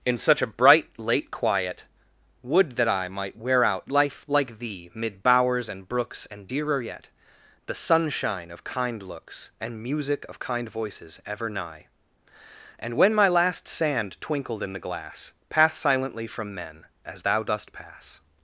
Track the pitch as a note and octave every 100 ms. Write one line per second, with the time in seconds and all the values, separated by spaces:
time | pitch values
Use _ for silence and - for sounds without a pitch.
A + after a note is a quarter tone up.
0 | B2 A#2+ - D3 A#2+ - C3 D#3+ - -
1 | A2+ C3 - - A2+ G2 F2+ - - _
2 | _ _ _ _ B2 E3 E3+ B2 A2+ F#2+
3 | F#2 G2 G2 - A#2+ C3 A2+ F#2+ - C#3+
4 | C#3+ - - C#3+ B2+ A2 A#2 F#2+ E2+ A2
5 | A2+ F#2+ B2+ B2 B2+ B2 G#2+ F#2+ F#2 B2
6 | A#2 - - G#2 G2 C3+ D3+ C#3 A2+ F2
7 | - _ _ _ - _ - G#2+ - E3
8 | D#3+ - A#2+ F#2+ E2+ E2+ - B2+ B2 A2+
9 | F#2+ E2 - - - _ A#2+ A2+ A#2 D3
10 | C#3 C#3+ - - - A#2+ A#2 A2+ G#2+ -
11 | E2 - - G#2 A2+ G2+ E2+ D#2 - _
12 | _ _ _ - - - - - A#2+ A#2+
13 | G3 G#3+ G3 F3 F3+ F3 - - D#3 C3
14 | G2+ - - C#3+ C3 A2 G2 F#2+ F#2 E2+
15 | D#2 - - _ _ D#3 D#3+ - D3 C3
16 | C3 A2+ A2+ - G#2 F#2+ E2 D#2 - _
17 | - F2 G2 G#2+ G#2+ G#2+ - - E2 -
18 | - - _ _